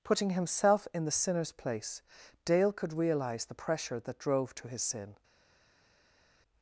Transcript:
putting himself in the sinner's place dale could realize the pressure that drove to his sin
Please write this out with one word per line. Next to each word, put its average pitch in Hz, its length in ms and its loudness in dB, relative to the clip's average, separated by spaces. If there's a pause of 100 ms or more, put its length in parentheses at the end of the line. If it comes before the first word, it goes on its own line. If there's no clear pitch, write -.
putting 202 280 0
himself 202 640 2
in 165 100 -2
the 151 60 0
sinner's 170 400 0
place - 500 -8 (420)
dale 185 300 4
could 170 200 -4
realize 147 520 0
the 127 100 -14
pressure 135 460 -4
that 123 200 -10
drove 135 360 2
to 117 140 -12
his 120 120 -6
sin 104 360 -6 (1400)